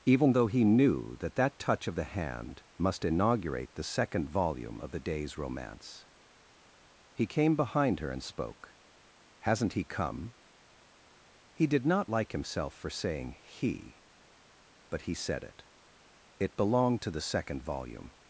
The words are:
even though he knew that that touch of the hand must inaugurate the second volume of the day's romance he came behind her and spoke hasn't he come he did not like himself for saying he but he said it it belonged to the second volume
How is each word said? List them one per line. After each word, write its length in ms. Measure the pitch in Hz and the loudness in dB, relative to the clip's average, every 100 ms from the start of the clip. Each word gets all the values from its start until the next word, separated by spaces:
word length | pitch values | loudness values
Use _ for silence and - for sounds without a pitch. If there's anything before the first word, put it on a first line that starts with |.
even 280 | - 127 139 | 6 6 6
though 140 | 127 117 | 6 4
he 160 | 127 | 6
knew 520 | 107 113 139 69 55 62 | 8 8 6 4 -4 -6
that 160 | 82 | -4
that 240 | - 131 - | 0 0 0
touch 280 | - 110 - | -2 -2 -2
of 80 | |
the 100 | 87 | -4
hand 580 | 78 104 76 60 60 67 - - | -4 -4 -4 -6 -10 -14 -20 -2
must 280 | 92 - | 0 0
inaugurate 720 | 85 82 107 120 82 64 64 | 0 2 2 2 -2 -6 -6
the 80 | - | -8
second 460 | - - 113 101 73 | -6 -2 -2 -2 -2
volume 520 | 87 85 65 57 53 | 0 0 -2 -8 -10
of 120 | 69 | -8
the 80 | 80 | -6
day's 380 | 87 78 73 78 | -4 -4 -4 -6
romance 680 | 69 64 57 - - - - - - - - - - - - - - | -6 -6 -10 -14 -18 -20 -20 -20 -20 -20 -20 -20 -20 -20 -20 -20 -16
he 140 | - 113 | -4 -2
came 300 | - 156 151 | 2 4 4
behind 420 | 131 147 139 82 | 2 2 2 0
her 140 | 76 | -2
and 100 | 65 | -6
spoke 540 | - - 58 - - - - - - - - - | -8 -8 -8 -8 -20 -20 -20 -20 -20 -20 -20 -6
hasn't 340 | 110 107 107 | 0 2 2
he 100 | 104 | -2
come 520 | - - 80 - 104 - - - - - - - - - - - - | -4 -4 -4 -4 -10 -14 -20 -20 -20 -20 -20 -20 -20 -20 -20 -20 -20
he 140 | - 156 | -2 2
did 180 | 139 | 4
not 280 | 131 190 143 | 4 2 2
like 240 | 113 107 | -2 0
himself 400 | 82 - - 71 | -4 -4 -4 -4
for 160 | - 78 | -6 -8
saying 480 | - 95 76 64 65 | -4 -4 -4 -6 -12
he 600 | - - 117 50 55 - - - - - - - - - - | -20 -4 -4 -4 -10 -20 -20 -20 -20 -20 -20 -20 -20 -20 -8
but 120 | 82 | -6
he 120 | - | -4
said 320 | 85 - 71 - | -4 -4 -4 -6
it 180 | - - - - - - - - - | -18 -20 -20 -20 -20 -20 -20 -20 -4
it 180 | 95 - | -4 0
belonged 440 | 104 123 123 120 | 2 4 2 2
to 80 | - | -2
the 100 | 78 | -6
second 420 | - 90 - 69 | -2 -4 -2 -6
volume 520 | 69 69 64 53 50 - | -4 -6 -6 -12 -16 -20